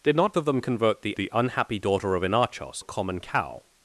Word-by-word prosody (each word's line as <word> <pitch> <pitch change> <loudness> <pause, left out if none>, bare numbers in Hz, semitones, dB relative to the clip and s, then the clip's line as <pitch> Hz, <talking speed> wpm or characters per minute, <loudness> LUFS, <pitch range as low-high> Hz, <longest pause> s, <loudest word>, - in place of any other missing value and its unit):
Did 150 - +4
not 185 +5 +3
of 170 - +2
them 140 -4 +2
convert 115 -3 +1
the 105 - -3
the 100 - -3
unhappy 120 -1 0
daughter 100 -1 +1
of 90 - -2
Inachos 115 +6 0
a - - -8
common 95 -3 -5
cow? - - -3
110 Hz, 220 wpm, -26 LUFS, 100-125 Hz, -, Did